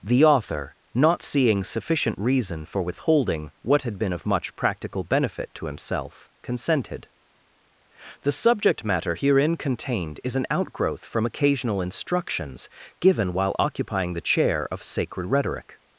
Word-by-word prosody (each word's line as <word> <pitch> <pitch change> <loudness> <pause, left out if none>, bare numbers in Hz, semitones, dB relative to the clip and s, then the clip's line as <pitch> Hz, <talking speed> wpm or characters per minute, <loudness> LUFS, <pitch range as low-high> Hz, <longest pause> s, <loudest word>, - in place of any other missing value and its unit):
"The 125 +8 +5
author, 145 -8 +2 0.2
not 155 +7 +4
seeing 115 -8 +4
sufficient 115 - +1
reason 100 -8 0
for 95 - -3
withholding 90 - 0
what 140 +3 +2
had 110 -7 -6
been 100 -5 -1
of 90 - -8
much - - -1
practical - - -2
benefit - - -1
to - - -8
himself, - - -4
consented. 125 +3 -1 1.1
"The 145 - +1
subject 210 - +4
matter 90 -5 -1
herein 140 - +3
contained 115 - -3
is 125 +1 0
an 130 - 0
outgrowth - - -2
from 115 0 -2
occasional 120 -5 +1
instructions 90 - -3 0.3
given 110 - +4
while 95 +1 0
occupying 90 -2 -1
the 85 - -6
chair - - +2
of - - -6
Sacred 90 - 0
Rhetoric." 140 +8 -2
120 Hz, 140 wpm, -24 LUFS, 95-140 Hz, 1.1 s, The